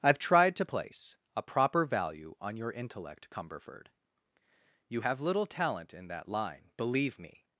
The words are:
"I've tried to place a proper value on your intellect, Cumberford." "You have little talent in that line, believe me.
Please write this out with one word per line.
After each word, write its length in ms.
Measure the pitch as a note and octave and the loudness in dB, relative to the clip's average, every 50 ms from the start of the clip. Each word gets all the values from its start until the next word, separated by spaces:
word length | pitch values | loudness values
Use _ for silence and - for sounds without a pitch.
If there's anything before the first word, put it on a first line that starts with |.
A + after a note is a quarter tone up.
| - | 8
"I've 140 | C#3+ C#3+ | 6 6
tried 380 | - - - F3+ E3+ F3 F#3 F3+ | 6 4 6 8 8 8 6 4
to 100 | - | 0
place 540 | F#3+ - - G2+ D2+ - - - - - - _ _ _ _ | -4 -2 -2 -4 -4 -6 -12 -14 -14 -14 -14 _ _ _ _
a 80 | A2 | -6
proper 420 | - - - C3+ C3 C#3 - E3+ E3 | -6 0 2 4 4 4 4 0 0
value 500 | C#3 B2 G2+ F2+ D#2 D#2 D#2 D#2 D#2+ - _ | 2 0 -2 -2 -4 -6 -8 -12 -14 -12 _
on 140 | - G2+ G#2+ | -10 -8 -8
your 160 | A2+ A2+ A#2 | -6 -6 -6
intellect, 580 | - A#2+ A#2+ A#2 - G#2+ F2 D2 D#2 - - - | -6 -8 -10 -10 -10 -10 -10 -10 -12 -16 -20 -12
Cumberford." 580 | - - E2+ E2 D#2+ D2+ - - - - - - _ _ _ _ _ _ _ _ _ _ _ _ _ _ _ _ _ _ _ | -10 -10 -8 -8 -12 -12 -12 -14 -18 -18 -20 -20 _ _ _ _ _ _ _ _ _ _ _ _ _ _ _ _ _ _ _
"You 140 | _ A#2+ | _ -4
have 220 | A#2 A2 B2 C3+ C3 | 0 0 0 0 2
little 240 | C#3+ F3 F#3 G3+ G#3 | 0 0 2 2 0
talent 480 | G3 - F3+ F3 D3+ A2 F2 E2 - - | -2 -2 0 0 0 0 -2 -6 -12 -14
in 140 | F2 F#2 | -16 -10
that 200 | E2+ F2 E2+ - | -10 -10 -10 -8
line, 420 | - G#2 G#2+ G#2+ F2+ D2 - - _ _ | -4 -4 -2 -2 -4 -6 -12 -20 _ _
believe 420 | - A#2 A#2+ B2 C3+ C#3 C3+ - | -4 -2 0 2 2 0 0 -4
me. 280 | - F2 D2+ - - _ _ _ | -8 -18 -18 -18 -20 _ _ _